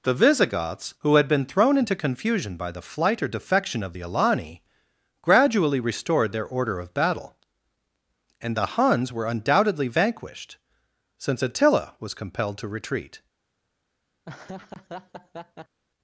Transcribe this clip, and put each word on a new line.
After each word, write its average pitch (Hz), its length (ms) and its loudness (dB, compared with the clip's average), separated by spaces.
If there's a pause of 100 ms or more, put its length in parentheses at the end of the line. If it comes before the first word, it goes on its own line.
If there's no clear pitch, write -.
The 127 120 2
Visigoths, 123 840 0
who 147 160 2
had 143 120 6
been 139 180 2
thrown 226 320 2
into 123 180 0
confusion 135 600 -2
by 87 140 -6
the 87 100 -10
flight 196 400 -2
or 139 60 0
defection 117 560 -2
of 92 100 -6
the 87 100 -10
Alani, 113 640 -2 (600)
gradually 185 580 4
restored 117 500 0
their 107 160 -4
order 120 320 -2
of 90 160 -10
battle; 156 420 -2 (1040)
and 117 160 -2
the 104 200 0
Huns 135 360 2
were 113 140 -4
undoubtedly 143 640 2
vanquished, 170 680 -2 (600)
since 131 240 -2
Attila 131 560 2
was 107 160 -10
compelled 104 440 -6
to 107 100 -8
retreat. 110 540 -8 (2750)